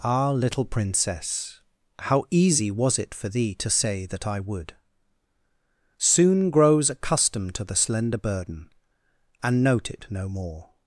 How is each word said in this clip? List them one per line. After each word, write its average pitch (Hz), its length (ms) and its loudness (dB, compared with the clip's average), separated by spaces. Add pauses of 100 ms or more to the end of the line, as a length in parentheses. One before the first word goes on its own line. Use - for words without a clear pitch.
Ah, 131 280 0
little 127 340 0
princess, - 960 -4 (380)
how - 320 0
easy 160 400 4
was 117 260 0
it - 160 -6
for - 160 -8
thee 110 240 -2
to - 160 -6
say 98 380 -2
that - 180 -8
I 104 140 -4
would 95 360 -8 (1200)
soon 185 520 4
grows 151 380 6
accustomed 101 640 -2
to 101 120 -8
the 98 100 -6
slender 113 400 0
burden 92 560 -6 (720)
and 123 220 2
note 127 260 2
it - 180 -16
no 95 200 -6
more 90 420 -8 (160)